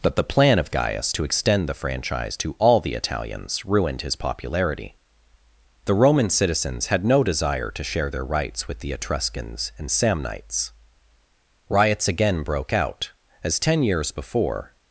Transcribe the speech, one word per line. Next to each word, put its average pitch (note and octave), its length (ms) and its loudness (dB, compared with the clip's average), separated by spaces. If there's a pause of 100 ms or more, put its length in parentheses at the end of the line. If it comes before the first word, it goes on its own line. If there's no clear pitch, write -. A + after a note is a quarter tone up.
But - 140 2
the - 80 2
plan C#3 340 4
of D2+ 140 -2
Gaius A1 420 -2
to - 120 -2
extend G2 440 0
the D2 60 -4
franchise C2 640 -4
to - 220 -6
all A2+ 200 6
the A#1 160 -2
Italians A1 720 -6
ruined F2+ 380 2
his D2 120 -4
popularity. D2 800 -4 (880)
The G2+ 100 2
Roman B2+ 340 6
citizens D#2+ 580 0
had F#2 180 0
no C3 180 4
desire C#2+ 480 -2
to - 120 -10
share D2 280 -2
their C2 140 -4
rights D2 420 -4
with - 120 -8
the C#2 140 -6
Etruscans A#1+ 840 -6
and D2 140 -8
Samnites. D2 800 -2 (1000)
Riots G#2 380 4
again F#2 360 2
broke C#2+ 300 -2
out, D#2 400 -2 (300)
as - 160 -2
ten D#3+ 240 2
years F2 280 2
before. B1+ 680 -4 (140)